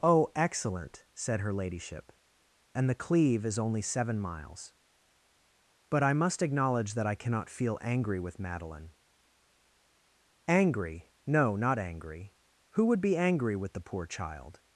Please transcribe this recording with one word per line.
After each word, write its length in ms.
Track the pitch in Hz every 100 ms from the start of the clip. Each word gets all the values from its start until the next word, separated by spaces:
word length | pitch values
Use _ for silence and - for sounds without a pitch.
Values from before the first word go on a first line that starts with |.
"Oh, 280 | 165 165 151
excellent!" 680 | 151 170 - 113 90 76 - _
said 280 | - - 110
her 120 | 104
ladyship; 580 | 98 92 85 - 78 - _ _ _ _ _ _
"and 160 | 131 131
The 60 |
Cleeve 500 | 123 - 170 147 113
is 140 | 110 107
only 220 | 110 110
seven 380 | 104 127 117 107
miles." 540 | 95 82 69 90 - _ _ _ _ _ _ _ _ _ _ _ _
"But 100 | 147
I 120 | 139
must 280 | 143 175 -
acknowledge 540 | 165 139 135 123 104
that 100 | 113
I 80 | 107
cannot 360 | 104 120 117 -
feel 280 | - 120 107
angry 380 | 117 123 107 92
with 200 | 87 -
Madeline." 520 | 95 87 82 78 80 _ _ _ _ _ _ _ _ _ _ _ _ _ _ _ -
"Angry! 640 | 180 190 113 82 82 - _ -
no, 280 | 151 127
not 220 | 101 123 127
angry. 580 | 90 82 82 80 101 _ _ _ _
Who 140 | -
would 160 | 226 226
be 140 | 202
angry 400 | 170 180 170 117
with 180 | 101 95
the 80 | 98
poor 260 | - 98 82
child?" 540 | - 80 76 65 - _